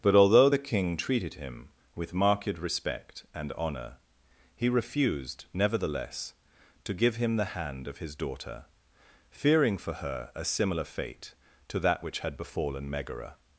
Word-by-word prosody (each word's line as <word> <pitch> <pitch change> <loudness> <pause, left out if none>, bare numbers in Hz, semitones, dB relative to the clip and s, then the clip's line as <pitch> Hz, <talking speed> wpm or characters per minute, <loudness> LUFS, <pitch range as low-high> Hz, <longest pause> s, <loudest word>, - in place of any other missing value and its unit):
But 100 0 +5
although 100 +7 +10
the 140 0 +3
king 95 -10 0
treated 120 +9 -1
him 65 -5 -11 0.3
with 85 0 -6
marked 100 0 +2
respect 85 0 -4
and 75 -2 -6
honour 65 -7 -5 0.6
he 120 - 0
refused, 120 - 0
nevertheless, 100 -5 -1 0.5
to 100 - -3
give 115 +4 +3
him 115 -1 +1
the 105 -3 0
hand 70 -6 -6
of 70 - -9
his 75 -3 -7
daughter, - - -7 0.6
fearing 145 -9 +4
for - - -6
her - - -6
a - - -6
similar 90 -7 +1
fate 75 - -9 0.4
to - - -2
that - - +2
which - - -4
had - - -5
befallen 70 -1 -5
Megara. 70 -4 -7
95 Hz, 150 wpm, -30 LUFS, 75-115 Hz, 0.6 s, although